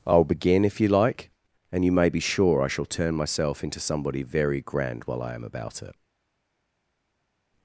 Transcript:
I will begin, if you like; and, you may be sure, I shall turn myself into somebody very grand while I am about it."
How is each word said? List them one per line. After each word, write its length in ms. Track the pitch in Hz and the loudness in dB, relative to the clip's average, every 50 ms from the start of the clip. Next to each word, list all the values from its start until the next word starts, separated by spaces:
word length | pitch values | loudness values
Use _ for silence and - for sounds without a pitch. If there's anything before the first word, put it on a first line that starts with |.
| _ | _
I 80 | - | 6
will 140 | 90 85 82 | 6 6 6
begin, 380 | 71 87 76 - 90 90 95 | 4 0 0 4 4 4 4
if 160 | 101 101 - - | 4 2 2 0
you 100 | 110 101 | 2 4
like; 420 | 101 98 107 131 - - - _ _ _ _ _ _ _ _ _ | 4 4 2 2 -2 -6 -16 _ _ _ _ _ _ _ _ _
and, 120 | - 92 90 | -2 0 2
you 60 | 90 | 4
may 180 | 90 87 87 87 | 4 4 4 4
be 120 | 82 85 | 2 0
sure, 420 | - - - - 98 90 80 67 | -4 -2 0 2 2 4 4 2
I 60 | 67 67 | 0 -2
shall 160 | - - 71 | -2 -6 -6
turn 300 | - - - 85 82 82 | -6 -4 -4 -2 -2 -2
myself 480 | 76 76 73 - - 80 73 71 - | -2 -4 -4 -2 -2 -2 -2 -2 -4
into 180 | - 76 - 82 | -8 -8 -8 -8
somebody 420 | - - 80 76 71 69 67 67 | -6 -4 -4 -2 -2 -4 -4 -4
very 380 | 67 62 71 78 73 71 71 69 | -8 -2 0 0 0 2 0 -2
grand 420 | 65 - - 71 67 64 58 57 - | -6 -4 -4 -2 -2 -2 -6 -8 -8
while 160 | - 62 62 | -8 -6 -6
I 140 | 60 60 60 | -6 -8 -10
am 100 | 58 57 | -10 -12
about 380 | 53 57 62 55 55 - - | -12 -10 -10 -10 -10 -12 -12
it." 160 | - 50 - _ _ _ _ _ _ _ _ _ _ _ _ _ _ _ _ _ _ _ _ _ _ _ _ _ _ _ _ _ _ _ _ _ | -16 -16 -18 _ _ _ _ _ _ _ _ _ _ _ _ _ _ _ _ _ _ _ _ _ _ _ _ _ _ _ _ _ _ _ _ _